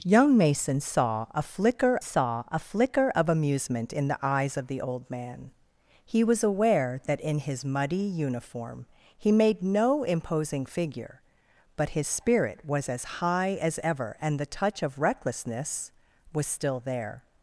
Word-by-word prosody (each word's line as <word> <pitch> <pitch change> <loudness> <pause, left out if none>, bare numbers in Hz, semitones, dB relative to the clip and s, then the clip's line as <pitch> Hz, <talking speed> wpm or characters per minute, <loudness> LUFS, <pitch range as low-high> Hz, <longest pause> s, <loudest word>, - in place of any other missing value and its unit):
Young 245 +9 +8
Mason 145 - +4
saw 115 -6 0
a 150 - -2
flicker 240 - +2
saw 120 -1 -1
a 160 - -3
flicker 255 - +2
of 165 +1 +2
amusement 140 -7 0
in 140 -1 -1
the 145 - -1
eyes 140 0 0
of 135 - -4
the 130 0 -6
old 125 0 -6
man. 125 0 -10 0.5
He 230 0 +2
was 230 -1 +3
aware 200 - +3
that 145 -2 -1
in 155 -1 -2
his 135 -2 -5
muddy 140 +8 -1
uniform 125 - -6 0.3
he 210 -1 +2
made 215 -2 +5
no 225 +9 +3
imposing 155 - -2
figure, 135 -7 -6 0.5
but 150 0 -1
his 150 -2 -2
spirit 235 -4 +1
was 145 -2 -2
as 125 +6 -6
high 185 +2 +1
as 160 -1 -1
ever, 160 -6 -3
and 150 -2 -2
the 145 - -2
touch 195 +7 -2
of 145 -3 -3
recklessness 130 -2 -2 0.4
was 150 -2 -1
still 135 -4 -1
there. 125 -2 -7
150 Hz, 160 wpm, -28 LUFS, 130-195 Hz, 0.5 s, Young